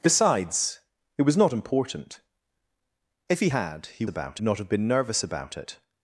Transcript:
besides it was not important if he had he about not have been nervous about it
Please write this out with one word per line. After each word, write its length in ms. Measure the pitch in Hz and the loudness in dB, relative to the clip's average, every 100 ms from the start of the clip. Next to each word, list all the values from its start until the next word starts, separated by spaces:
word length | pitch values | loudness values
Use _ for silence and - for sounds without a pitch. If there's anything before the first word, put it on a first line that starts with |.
besides 760 | 170 - 208 113 87 - - - _ _ _ - | 4 4 4 2 0 -2 -4 -6 _ _ _ 0
it 60 | |
was 140 | 143 156 | 2 6
not 160 | 190 | 4
important 680 | 120 - 131 127 76 67 - _ _ _ _ _ _ _ _ _ _ _ | 2 0 -2 0 -8 -12 -20 _ _ _ _ _ _ _ _ _ _ _
if 100 | 180 | 2
he 100 | 190 | 2
had 400 | 131 87 78 - | 2 -2 -8 -16
he 180 | - 113 | -6 -6
about 320 | 85 67 - | -4 -8 -2
not 160 | 110 104 | -2 -2
have 100 | 101 | -2
been 200 | 104 110 | -2 2
nervous 360 | 127 120 110 | 0 0 -4
about 320 | 92 78 65 78 | -4 -6 -8 -12
it 220 | - - _ _ | -14 -18 _ _